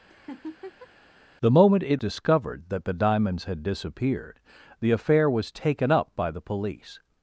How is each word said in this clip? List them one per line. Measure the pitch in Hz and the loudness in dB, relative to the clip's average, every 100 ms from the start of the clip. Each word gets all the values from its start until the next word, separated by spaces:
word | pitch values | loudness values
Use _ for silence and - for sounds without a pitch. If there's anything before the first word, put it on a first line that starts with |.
| _ - - 269 311 320 381 _ 508 _ _ _ _ _ | _ -20 -18 -14 -14 -14 -18 _ -20 _ _ _ _ _
The | 117 | 4
moment | 139 196 196 | 6 6 4
it | 139 143 | 0 -2
discovered | 104 - - 156 90 65 85 | -2 -4 0 0 0 -14 -8
that | 95 95 | -8 -6
the | |
diamonds | 85 107 107 104 90 | 0 2 2 0 -2
had | - 85 | -6 -6
disappeared, | 82 98 78 - 131 120 80 - _ - - - | -4 -6 -8 -4 -4 -4 -8 -20 _ -20 -20 -4
the | 117 | 0
affair | 113 - 156 151 | 0 4 4 4
was | 117 104 | 0 -4
taken | - 156 139 123 | -6 -4 -2 2
up | 151 - - | 0 0 -6
by | 87 | -6
the | 80 | -6
police. | - 104 104 - - - _ _ | -6 -6 -6 -8 -18 -20 _ _